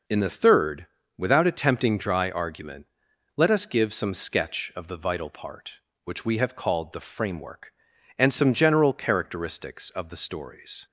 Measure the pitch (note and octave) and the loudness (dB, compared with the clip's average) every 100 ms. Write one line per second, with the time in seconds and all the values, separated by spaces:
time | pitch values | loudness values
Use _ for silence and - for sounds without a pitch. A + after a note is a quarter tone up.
0 | _ G#2 F#2+ - A3+ E3 D#2 D2 - _ | _ 0 0 4 6 6 4 -6 -14 _
1 | _ - F#2 C#3+ F3 - C#3+ B2 A#2+ G#2 | _ -6 2 4 4 2 0 2 2 2
2 | G#2+ F#2 F#2 E2+ E2+ D#2 D2+ C#2+ - _ | 0 0 0 -2 -6 -8 -12 -14 -18 _
3 | _ _ _ - F3 G#3+ - A#2 A2 - | _ _ _ 0 2 2 2 0 0 0
4 | G#2 F#2+ - G#2 D#2+ - - - E2+ E2+ | -4 -4 -2 -2 -2 -6 -8 -10 -10 -6
5 | F2+ F2 D#2+ - C#2+ - - - _ _ | -2 -2 -6 -10 -14 -12 -18 -20 _ _
6 | - - A2+ A2 B2 - G#2 E2+ D#2+ E2 | -10 -6 -2 0 0 -2 -2 -2 -4 -12
7 | - - G#2+ E2+ C#2+ - - _ _ _ | -14 -4 -4 -4 -10 -16 -20 _ _ _
8 | _ - C3+ - C#3 A#2 D#3+ D#3 D3 C3 | _ 2 2 4 2 4 4 6 4 2
9 | - G2 E2+ F2 E2+ - C2+ - - - | 0 0 0 -6 -6 -6 -10 -12 -10 -8
10 | E2 E2 - E2 C2 - - - - | -8 -8 -8 -8 -12 -16 -10 -10 -8